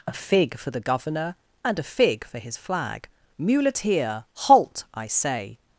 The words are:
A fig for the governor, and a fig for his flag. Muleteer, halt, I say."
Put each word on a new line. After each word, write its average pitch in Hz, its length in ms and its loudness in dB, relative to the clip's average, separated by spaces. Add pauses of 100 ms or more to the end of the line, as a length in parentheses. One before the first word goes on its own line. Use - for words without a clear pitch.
A - 60 -8
fig - 440 2
for - 140 -8
the 127 80 -6
governor, 156 560 -4 (280)
and 226 140 -2
a 151 60 -4
fig 151 420 2
for - 140 -14
his 113 180 -12
flag. 127 500 -6 (300)
Muleteer, 190 880 0 (100)
halt, - 600 4
I 110 140 -8
say." 113 500 -4 (200)